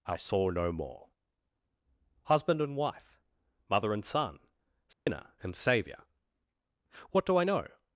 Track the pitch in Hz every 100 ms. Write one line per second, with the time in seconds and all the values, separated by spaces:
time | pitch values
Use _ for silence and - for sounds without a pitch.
0 | - 85 - 98 95 87 87 82 69 -
1 | - _ _ _ _ _ _ _ _ _
2 | _ _ - 151 - 156 147 143 147 -
3 | - _ _ _ _ _ _ 101 107 104
4 | - 147 127 - _ _ _ _ _ -
5 | - 71 - _ 92 - 127 120 78 -
6 | _ _ _ _ _ _ _ _ _ -
7 | - 190 180 180 185 185 78 - _